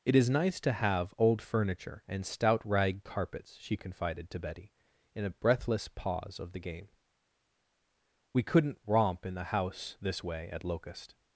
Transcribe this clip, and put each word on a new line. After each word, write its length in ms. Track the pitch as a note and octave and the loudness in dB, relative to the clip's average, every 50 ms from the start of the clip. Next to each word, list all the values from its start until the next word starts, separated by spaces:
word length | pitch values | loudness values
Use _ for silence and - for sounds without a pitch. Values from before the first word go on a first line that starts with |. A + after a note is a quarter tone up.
| _ | _
It 120 | B2+ C3 | 6 6
is 140 | C3+ B2 B2 | 6 6 6
nice 300 | B2+ D3 F3 F#3+ - - | 4 2 2 0 -2 0
to 100 | - C#3 | -2 -2
have 420 | A#2+ - A#2 G2+ G2 F2+ F2 F#2 - | 0 2 2 2 2 2 0 -2 2
old 240 | - A2+ A2+ A#2 G#2+ | 4 4 4 4 2
furniture 600 | - - - A2 G#2 G2 F2+ - - - - - _ | -2 -2 0 0 0 0 -2 -4 -8 -14 -14 -14 _
and 180 | - F#2+ G2 F#2+ | -6 -6 -6 -6
stout 400 | - - - - A2 A2+ A2 - | -6 -4 2 4 4 4 4 2
rag 380 | G2+ G2+ G2 G2 F#2+ F#2+ G2 _ | 2 2 4 4 2 0 -4 _
carpets," 540 | - - - F2+ - - D#2+ - - - | -6 -4 -4 -4 -4 -6 -12 -12 -14 -20
she 200 | - - - A2 | -18 -4 -4 -4
confided 520 | - - F#2 F2 - F2 E2+ E2 E2+ F2 - | -4 -4 -10 -6 -4 -4 -4 -4 -4 -8 -8
to 80 | - F2+ | -8 -8
Betty, 340 | E2+ D#2 D#2+ - F2+ - _ _ _ _ _ _ _ _ _ | -6 -6 -8 -10 -14 -20 _ _ _ _ _ _ _ _ _
in 120 | A2 G#2 | -6 -6
a 40 | G2 | -6
breathless 580 | E2+ _ - A2+ B2+ B2 - - G#2+ G#2 - | -6 _ 4 4 4 4 2 -2 -2 -2 -2
pause 520 | - _ - - G2 F2+ F2 - F#2+ F#2+ - | -8 _ -6 -4 -4 -4 -4 -6 -10 -10 -10
of 140 | F#2 F2+ F2+ | -12 -10 -10
the 60 | F#2 | -8
game." 300 | F2 F2+ E2 E2+ F#2+ - _ _ _ _ _ _ _ _ _ _ _ _ _ _ _ _ _ _ _ _ _ _ _ _ _ _ _ _ - | -8 -8 -8 -8 -12 -18 _ _ _ _ _ _ _ _ _ _ _ _ _ _ _ _ _ _ _ _ _ _ _ _ _ _ _ _ 0
We 100 | B2+ A#2 | 0 0
couldn't 380 | - - E3 D3 D3 - _ _ | 4 4 4 4 4 -4 _ _
romp 400 | G#2 G#2 A2+ A2 F#2+ F2+ - - | 2 4 4 4 4 0 -4 -8
in 100 | F#2+ F#2 | -8 -6
the 100 | F2+ F2 | -6 -6
house 520 | - - G#2 F#2 F#2 - - - - - _ | -2 0 0 0 0 -4 -8 -14 -14 -14 _
this 220 | G2+ F#2+ F2+ - - | -4 -4 -4 -4 -6
way 260 | F2 E2 D#2+ E2 - | -6 -6 -6 -8 -8
at 140 | E2+ - - | -10 -6 -4
Locust. 520 | F2 E2+ E2 - - - - - - _ _ _ _ _ | -4 -4 -4 -6 -12 -14 -14 -18 -20 _ _ _ _ _